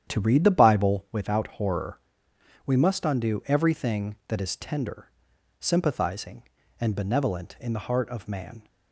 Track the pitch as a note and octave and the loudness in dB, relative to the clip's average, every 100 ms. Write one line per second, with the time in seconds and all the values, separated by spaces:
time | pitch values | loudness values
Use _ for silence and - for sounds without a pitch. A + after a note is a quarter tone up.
0 | _ - G#2 C3+ F#3+ F3+ A#2 G#2 G2 G2+ | _ -2 2 4 4 8 6 8 2 0
1 | - G#2+ - G#2+ G#2+ - G2+ E2+ D#2 - | -4 -6 -2 -2 -4 -4 -2 -2 -6 -12
2 | _ _ _ _ _ _ - C3 E3+ - | _ _ _ _ _ _ 0 2 2 0
3 | D#3+ C3+ A2+ G#2+ - D3 E3 - B2 G#2 | -2 0 0 -4 0 2 2 0 -2 -2
4 | G2+ G#2 - G2+ F#2+ - - D3 A#2+ - | -4 -8 -8 -6 -4 -8 -6 -4 -4 -8
5 | - _ _ _ _ _ - F3 D#3+ - | -18 _ _ _ _ _ -2 0 0 -2
6 | F2 G2 - A#2+ _ _ _ _ A2+ G2+ | -4 -4 -14 -16 _ _ _ _ -2 0
7 | F#2+ B2 C3 F2 F2 - A#2+ A2+ - B2+ | 0 0 0 -2 -8 -10 -6 -6 -2 -2
8 | B2 A#2 - G2 F2+ A2 _ _ _ | -2 -8 -6 -8 -8 -16 _ _ _